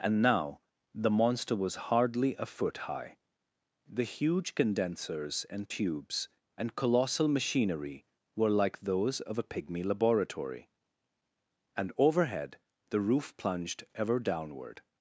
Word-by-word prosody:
And 110 0 +3
now 90 - +3 0.3
the 110 0 +2
monster 115 +2 +3
was 95 -3 -1
hardly 120 +2 +2
a - - -5
foot - - -3
high; - - -7 0.7
the 125 +3 -1
huge 165 - 0
condensers 85 -7 -1
and 100 +1 -8
tubes 80 -9 -2 0.3
and 115 +1 -5
colossal 130 +5 +3
machinery 100 - 0 0.3
were 110 0 +4
like 100 -2 +2
those 100 +7 0
of 110 +2 -7
a - - +2
pygmy 85 -5 -6
laboratory. 100 - +1 1.1
And 95 -1 -2
overhead 145 - +3 0.3
the 105 - +2
roof 125 +8 +1
plunged 90 -2 -3
ever 115 +3 +1
downward. 80 - -5
110 Hz, 125 wpm, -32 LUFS, 90-125 Hz, 1.1 s, were